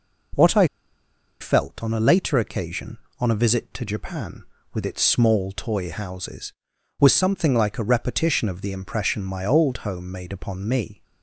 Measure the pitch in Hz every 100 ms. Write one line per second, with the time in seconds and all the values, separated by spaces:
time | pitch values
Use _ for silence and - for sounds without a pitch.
0 | _ _ _ - 165 214 185 _ _ _
1 | _ _ _ _ - 123 71 - 110 113
2 | 113 185 - 135 107 110 85 - - -
3 | _ _ 120 107 117 - - - 101 104
4 | - 170 92 - - _ _ - 98 -
5 | - - 117 110 95 - - 107 87 90
6 | 98 92 - - - _ _ _ _ -
7 | 127 - 190 196 151 120 104 - 107 120
8 | - - 165 - 104 92 98 95 95 110
9 | 101 110 95 95 95 147 147 123 104 90
10 | 90 92 90 95 - 92 101 127 92 -
11 | _ _